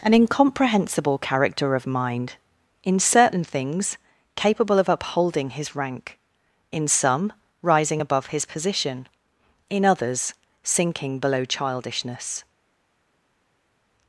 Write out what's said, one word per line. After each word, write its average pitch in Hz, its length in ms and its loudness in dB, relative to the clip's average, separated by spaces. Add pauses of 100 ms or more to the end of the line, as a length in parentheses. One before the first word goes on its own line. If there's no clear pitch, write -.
An 220 100 6
incomprehensible 226 1040 4
character 135 560 0
of 127 100 -4
mind: 123 500 -4 (480)
in 190 160 0
certain 233 440 4
things, 151 540 -6 (380)
capable 208 440 2
of 185 100 2
upholding 165 640 -2
his 143 240 -10
rank; 131 440 -10 (520)
in 156 160 -4
some, 147 440 0 (300)
rising 156 400 2
above 139 280 -2
his 151 180 -4
position; 147 640 -6 (600)
in 196 160 0
others, 127 480 2 (300)
sinking 147 560 -2
below 135 260 0
childishness." 127 1000 -6 (1600)